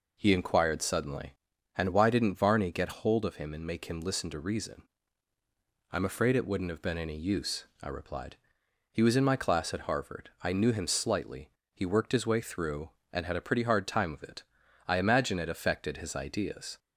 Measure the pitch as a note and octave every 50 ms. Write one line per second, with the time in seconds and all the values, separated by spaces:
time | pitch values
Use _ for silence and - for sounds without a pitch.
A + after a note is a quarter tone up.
0 | _ _ _ _ - G#2 F#2+ F2+ F2 - - F2+ E2 D#2+ D#2 C#2+ - - - E2
1 | C#2+ C#2+ C#2 C2 - C#2 _ _ _ _ _ _ _ _ _ - F#2 F#2 F2 G2
2 | G#2+ A2+ A2 A#2+ A#2 G2+ F2+ - G2 G2+ G#2+ A2 G2 F2 E2 - F2+ E2+ - -
3 | - G#2+ A2 A2+ G2+ F2 - - D2+ D2+ D#2 D#2+ E2 E2 E2+ E2+ - - E2+ E2
4 | E2 F#2 F#2 - - E2 - D#2 D2 G2 A2 G#2+ - - - - - _ _ _
5 | _ _ _ _ _ _ _ _ _ _ _ _ _ _ _ _ _ _ - F2
6 | F#2 G2 - - A2+ B2 C3 B2+ - - G2 F#2 F#2 F2 E2 D#2 - F#2+ E2+ E2+
7 | E2 D#2+ D2+ D#2 D#2+ F#2+ G2+ E2+ - - - - - _ _ _ - D2 C#2 C#2
8 | C#2 - D2 C2 B1+ C2+ - _ _ _ _ _ _ _ _ _ _ _ _ -
9 | A2+ A#2 A#2 C3+ C3+ C#3 C3+ C3 - - F2 E2 E2 - - D#2+ - - D#2 D2
10 | - - - - - - _ _ - F2+ F2+ F#2+ G#2 B2 A2+ G#2 F2+ - - -
11 | - A#2 G#2 F2 - G1+ B1+ C2+ C2+ _ _ _ _ _ _ _ G2 F2+ F#2+ A2
12 | - _ - A#2 - A2+ A2 A#2 - - - - E2+ D#2 D2 D2 D#2+ - _ _
13 | _ _ - F2+ F2 F2 F2 F2 - - A#2+ A#2+ A2+ A#2 A2+ G2+ F#2+ - - A2+
14 | G2 E2 D2 - - - - - - _ _ _ _ _ _ _ _ - F2+ F#2
15 | F#2 G#2 A#2 C3 B2+ - G2+ F2+ E2 D#2+ D#2+ - - F#2 D#2 - - - D2 -
16 | - - - C#2 C#2 - - G#2+ G2+ F2 - - - - - _ _ _ _